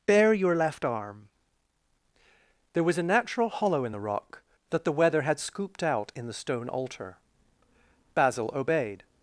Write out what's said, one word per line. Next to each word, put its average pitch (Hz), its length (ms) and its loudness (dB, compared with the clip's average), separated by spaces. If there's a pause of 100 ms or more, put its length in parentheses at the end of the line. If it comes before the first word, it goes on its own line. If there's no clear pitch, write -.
"Bare 214 260 6
your 185 220 2
left 160 280 0
arm!" 104 460 -6 (1400)
There 170 100 0
was 170 140 2
a 175 60 -2
natural 226 460 2
hollow 170 360 0
in 110 80 -6
the 104 80 -8
rock, 104 440 -6 (280)
that 165 140 -2
the 160 80 0
weather 160 300 4
had 147 180 -2
scooped - 420 -8
out 127 320 -2
in 120 120 -10
the 110 120 -10
stone 123 300 -6
altar. 123 480 -8 (1000)
Basil 127 400 2
obeyed. 135 480 -2 (200)